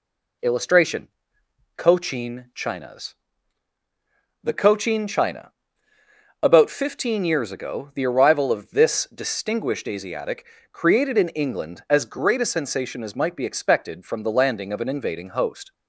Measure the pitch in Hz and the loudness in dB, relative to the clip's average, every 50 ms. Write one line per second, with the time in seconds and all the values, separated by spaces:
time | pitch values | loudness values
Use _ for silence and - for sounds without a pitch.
0 | _ _ _ _ _ _ _ _ - 123 120 120 - - 180 180 160 - - 85 | _ _ _ _ _ _ _ _ -2 -2 -2 -2 0 4 4 4 4 4 -2 -8
1 | - _ _ _ _ _ _ _ _ _ _ _ _ _ _ - - 170 180 175 | -10 _ _ _ _ _ _ _ _ _ _ _ _ _ _ 2 4 4 4 4
2 | 175 - 135 123 120 120 120 127 127 _ _ - - 123 98 87 71 60 52 - | 2 -6 -8 -6 -6 -8 -10 -10 -14 _ _ -8 -6 -6 -6 -6 -10 -16 -16 -16
3 | - - _ _ _ _ _ _ _ _ _ _ _ _ _ _ _ _ _ _ | -18 -18 _ _ _ _ _ _ _ _ _ _ _ _ _ _ _ _ _ _
4 | _ _ _ _ _ _ _ _ - 156 156 - - 208 214 208 - 226 220 214 | _ _ _ _ _ _ _ _ -6 -6 -4 4 4 4 4 4 0 -2 -2 -2
5 | 214 202 - - 123 92 73 57 - - _ _ _ _ _ _ _ _ _ _ | -4 -4 -2 0 -2 -2 -2 -8 -16 -18 _ _ _ _ _ _ _ _ _ _
6 | _ _ _ _ _ _ _ _ - - 147 160 147 151 - - 269 285 - - | _ _ _ _ _ _ _ _ 4 6 8 8 6 6 0 -4 -4 -4 -4 -4
7 | - 240 220 208 185 165 160 147 120 95 98 - - 69 76 113 139 143 _ 139 | -4 -2 -2 0 0 0 0 0 -2 -4 -8 -10 -8 -8 -8 -8 -8 -8 _ -2
8 | 131 127 123 127 135 147 156 143 139 131 113 104 101 _ - 127 156 147 - - | -2 0 4 6 6 6 6 4 2 0 0 -2 -2 _ 4 4 4 4 2 -6
9 | - _ - - 110 - - - - 208 220 226 170 131 107 - - 120 104 98 | -8 _ -12 -12 -10 -8 -8 -6 -4 -4 -4 -2 -2 -2 -4 -2 -4 -6 -8 -6
10 | 95 90 80 76 73 85 120 - _ - - - _ _ _ - - 165 196 240 | -8 -8 -10 -8 -6 -6 -8 -8 _ -20 -20 -20 _ _ _ 0 2 4 4 4
11 | 285 277 240 214 180 170 - 156 147 135 107 90 80 80 87 90 _ _ 147 147 | 2 2 2 0 0 0 -2 -4 -4 -2 -2 -6 -6 -8 -10 -16 _ _ 2 2
12 | 123 110 - 127 139 196 233 254 247 - - 170 143 131 - 135 131 - - 127 | 2 -2 -8 -2 0 0 0 0 -2 -2 -2 -4 -4 -4 -4 -4 -4 -4 -6 -10
13 | 113 104 101 123 151 180 175 - 127 107 - - - - 175 - - 90 82 85 | -10 -8 -4 -2 -4 -4 -2 -4 -6 -6 -6 -4 2 2 2 2 0 -10 -12 -12
14 | - - 117 110 104 110 110 123 131 135 117 98 98 98 104 101 117 127 139 143 | -8 -8 -8 -4 -2 0 2 2 2 2 0 -4 -4 -6 -4 -4 -4 -4 -4 -4
15 | 113 95 82 80 90 95 101 123 117 80 - - - - _ _ _ | -4 -4 -6 -6 -10 -8 -4 -2 -2 -2 -4 -10 -20 -20 _ _ _